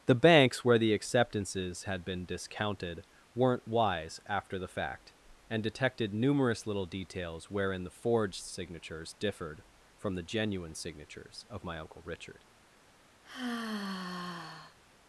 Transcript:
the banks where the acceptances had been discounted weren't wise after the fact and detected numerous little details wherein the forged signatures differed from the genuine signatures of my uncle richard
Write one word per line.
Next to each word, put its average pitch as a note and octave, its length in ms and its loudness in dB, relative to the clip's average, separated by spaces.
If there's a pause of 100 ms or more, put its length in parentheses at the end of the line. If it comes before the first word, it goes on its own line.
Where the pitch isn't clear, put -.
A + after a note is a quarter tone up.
the C3 80 8
banks C#3+ 500 8
where A#2+ 140 8
the A2 140 6
acceptances G2 880 0
had F#2 220 -4
been F2+ 200 -4
discounted F2+ 800 -6 (280)
weren't B2 340 2
wise F#2+ 580 0
after G2 320 -4
the F2+ 100 -6
fact - 460 -8 (360)
and A2 120 -2
detected A2 520 -2
numerous B2+ 520 2
little G2+ 200 -2
details F2 640 -8
wherein F#2+ 340 0
the F2+ 60 -8
forged A2 520 0
signatures E2 720 -12
differed E2+ 480 -4 (360)
from G2 180 -4
the F2+ 60 -4
genuine F#2+ 520 -4
signatures - 760 -14
of G2+ 140 -12
my E2 140 -8
uncle D#2+ 240 -14
richard - 440 -12 (2750)